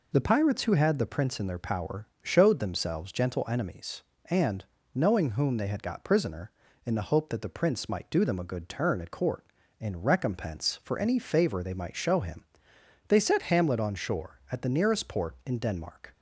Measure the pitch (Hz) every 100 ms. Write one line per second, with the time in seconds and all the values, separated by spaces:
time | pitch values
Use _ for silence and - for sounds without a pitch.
0 | _ 143 - 247 311 233 - 165 156 147
1 | 110 - 135 - 98 90 - 92 85 101
2 | - _ - - 208 170 101 87 87 80
3 | 95 - 127 127 120 120 98 - - -
4 | _ _ - 185 135 98 - _ _ 131
5 | 170 226 147 104 143 120 101 101 90 -
6 | - 208 101 80 98 _ _ _ - 110
7 | 101 151 156 110 98 - 170 117 - 92
8 | - 160 190 92 87 90 82 - 165 104
9 | 85 - 180 - _ _ _ _ 110 87
10 | 104 175 - 92 82 76 - - - -
11 | 220 254 - 156 170 95 90 92 87 -
12 | - 180 87 78 _ _ _ - _ _
13 | _ 208 208 403 - 175 165 117 107 98
14 | - 92 80 - _ 123 127 135 208 220
15 | - 104 82 - - 120 113 90 80 -
16 | - _